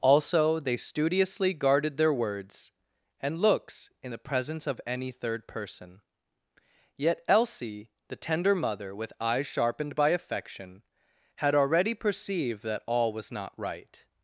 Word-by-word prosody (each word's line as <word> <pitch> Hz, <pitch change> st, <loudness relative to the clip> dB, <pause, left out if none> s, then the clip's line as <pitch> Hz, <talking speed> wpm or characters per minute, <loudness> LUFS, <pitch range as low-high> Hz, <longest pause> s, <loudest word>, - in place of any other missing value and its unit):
Also, 155 Hz, +4 st, +5 dB
they 130 Hz, -5 st, -1 dB
studiously 185 Hz, +7 st, +2 dB
guarded 140 Hz, -1 st, +2 dB
their 155 Hz, 0 st, +4 dB
words 100 Hz, -6 st, -4 dB, 0.5 s
and 145 Hz, +4 st, -3 dB
looks 215 Hz, +1 st, +2 dB
in 125 Hz, -, -9 dB
the 115 Hz, -, -7 dB
presence 145 Hz, +3 st, -2 dB
of 135 Hz, -, -3 dB
any 125 Hz, +1 st, -4 dB
third 115 Hz, -2 st, -5 dB
person. 95 Hz, -3 st, -9 dB, 1.0 s
Yet 165 Hz, +4 st, +1 dB
Elsie, 115 Hz, -, +2 dB, 0.2 s
the -, -, -8 dB
tender 175 Hz, +5 st, +2 dB
mother, 100 Hz, -, -3 dB
with 110 Hz, +1 st, -7 dB
eyes 115 Hz, +5 st, +1 dB
sharpened 145 Hz, +5 st, -1 dB
by 150 Hz, 0 st, +5 dB
affection, 95 Hz, -, -4 dB, 0.5 s
had 145 Hz, 0 st, +1 dB
already 165 Hz, +10 st, +4 dB
perceived 190 Hz, -, -1 dB
that 110 Hz, -1 st, -3 dB
all 120 Hz, -1 st, +2 dB
was 110 Hz, -1 st, -5 dB
not -, -, -7 dB
right. -, -, -9 dB
140 Hz, 140 wpm, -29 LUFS, 115-160 Hz, 1.0 s, Also